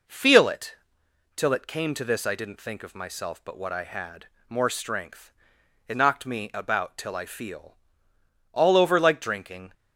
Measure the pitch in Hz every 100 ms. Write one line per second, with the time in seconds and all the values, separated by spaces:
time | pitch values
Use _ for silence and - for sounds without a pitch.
0 | _ - 269 262 120 - - - _ _
1 | _ _ _ - 151 131 - 160 160 143
2 | 120 110 107 101 107 95 - 104 92 95
3 | 90 - 90 80 - 82 92 90 87 101
4 | 87 85 - _ _ 117 123 - - 104
5 | 85 - - _ _ _ _ _ - 123
6 | 139 139 131 117 101 101 95 107 90 -
7 | 107 92 90 - 113 80 80 _ _ _
8 | _ _ _ _ _ - 170 185 175 175
9 | 165 156 113 101 95 92 95 _ _